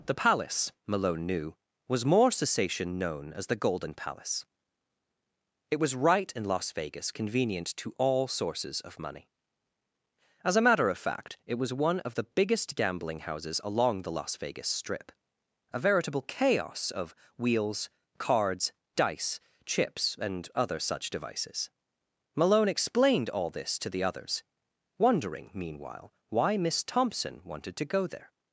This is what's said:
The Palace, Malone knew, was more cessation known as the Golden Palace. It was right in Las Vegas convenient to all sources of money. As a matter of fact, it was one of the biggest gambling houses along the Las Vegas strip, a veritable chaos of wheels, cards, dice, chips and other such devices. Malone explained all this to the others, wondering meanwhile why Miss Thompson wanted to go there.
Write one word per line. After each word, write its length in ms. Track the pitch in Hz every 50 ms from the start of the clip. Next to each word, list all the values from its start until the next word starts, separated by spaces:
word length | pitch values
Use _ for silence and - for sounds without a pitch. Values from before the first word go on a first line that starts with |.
| _
The 80 | - 143
Palace, 580 | - - 240 208 131 82 - - - - - _ _ _
Malone 380 | - 104 101 95 92 85 80 85
knew, 300 | 87 92 85 76 80 - _ _ _ _ _ _ -
was 160 | 127 123 117
more 260 | 139 170 208 247 254
cessation 680 | - - 147 - - - 101 87 - - 90 87 90
known 360 | 92 92 85 78 71 71 78 76
as 140 | 92 95
the 100 | - 123
Golden 360 | 104 - 110 90 90 - 76 73
Palace. 520 | - - - 67 - - - - - - _ _ _ _ _ _ _ _ _ _ _ _ _ _ _ _ _ _ _ _ _ _ _ _ _
It 80 | 156 147
was 160 | 156 143 127
right 360 | 127 135 165 180 202 190 - -
in 80 | 120 107
Las 260 | 98 95 90 - -
Vegas 400 | - 85 78 73 - 78 - -
convenient 640 | - - 110 104 110 127 127 113 98 87 85 - -
to 180 | - - - -
all 320 | - 131 135 131 131 131 127
sources 500 | - - 101 85 76 - - 71 69 -
of 180 | - 90 - -
money. 280 | 78 71 69 73 - _ _ _ _ _ _ _ _ _ _ _ _ _ _ _ _ _ _ _ _ _ _ _ -
As 100 | 175 180
a 60 | 226
matter 280 | 226 247 233 180 127 101
of 80 | 87
fact, 400 | - - - - - - - - _ _
it 100 | - 120
was 180 | 120 131 120 127
one 260 | 131 147 165 175 185
of 140 | - 123 -
the 80 | - 110
biggest 540 | _ _ 185 196 190 226 214 - - -
gambling 420 | - 110 95 92 87 85 80 80 80
houses 400 | - 87 78 78 80 80 80 -
along 420 | - 104 104 113 123 127 107 95 87
the 80 | 90
Las 260 | 82 78 71 - -
Vegas 320 | - - 71 - - - -
strip, 420 | - - - - 98 - - - _ _ _ _ _ _ _ _ _ _ _ _ -
a 60 | 120
veritable 420 | 139 196 202 180 165 - 139 139
chaos 720 | - - - - 262 277 220 117 80 - - - - -
of 220 | - 98 87 80 - _ - _ _
wheels, 520 | - 120 120 117 110 104 104 104 - - - _ _ _ _ _ _
cards, 520 | - - 131 113 104 95 92 92 - - _ _ _ _ _
dice, 460 | - 143 101 80 - - - - - _ _ _ _ _
chips 500 | - - - 151 - _ - - - - -
and 260 | 104 101 95 90 85 - -
other 240 | - - 80 80 78
such 300 | - - 85 - - -
devices. 600 | - 82 73 - - - - - - - - - _ _ _ _ _ _ _ _ _ _ _ _ _
Malone 340 | 143 165 185 208 220 214 196
explained 600 | 180 - - - - 226 262 277 254 165 117 -
all 180 | - 101 87 82
this 280 | - - 67 - -
to 120 | - - 107
the 140 | 90 92 92
others, 420 | 92 - 62 - - - - _ _ _ _ _ _ _ _ _ _ _
wondering 540 | - 196 254 247 170 110 90 73 - - - -
meanwhile 600 | 98 87 82 78 71 73 64 55 - - - _ _ _ _
why 280 | 107 110 139 180 214
Miss 280 | 202 175 165 - - -
Thompson 560 | - - 247 262 233 - - - - - - 90
wanted 320 | 87 78 76 - 95 92
to 100 | - 147
go 220 | 143 - 196 190
there. 240 | 165 - - - - _ _ _ _